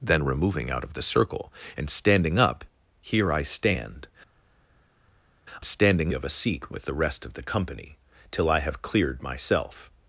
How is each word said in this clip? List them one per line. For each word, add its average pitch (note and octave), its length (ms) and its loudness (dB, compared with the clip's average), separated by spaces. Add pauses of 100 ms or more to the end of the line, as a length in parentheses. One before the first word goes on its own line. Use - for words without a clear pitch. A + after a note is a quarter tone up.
Then D#2 240 4
removing C#2 460 0
out B1 120 -4
of - 100 -12
the B1 100 -4
circle, - 500 0 (240)
and D2 120 -4
standing F#2 500 4
up, G2 260 2 (360)
Here G2+ 300 0
I D2+ 120 0
stand, B1 640 -2 (1600)
standing F2 500 4
of C2+ 120 -4
a C#2 40 -4
seat D2 400 0
with - 160 -12
the C#2 80 -4
rest D2+ 320 -2
of - 100 -12
the - 80 -10
company, E2 540 -4 (360)
till D#2+ 180 2
I D#2+ 80 4
have D2 240 -4
cleared C#2+ 400 0
myself. - 680 -2 (180)